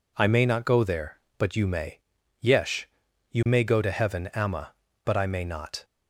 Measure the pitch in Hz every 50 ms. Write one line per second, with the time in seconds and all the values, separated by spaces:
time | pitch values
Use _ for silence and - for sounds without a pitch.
0 | _ _ _ - 107 104 113 120 127 123 113 117 113 - 123 120 113 95 87 80
1 | 76 73 - _ _ _ _ _ 107 95 - 113 104 95 90 82 76 - - _
2 | _ _ _ _ _ _ _ _ - 117 135 110 82 - - - - _ _ _
3 | _ _ _ _ _ _ - 117 113 117 123 123 117 110 117 110 104 101 87 -
4 | 117 104 - 87 87 92 - 110 107 101 90 76 73 - _ _ _ _ _ _
5 | _ - 104 101 98 95 95 92 87 85 82 76 76 - - - - _ _ _
6 | _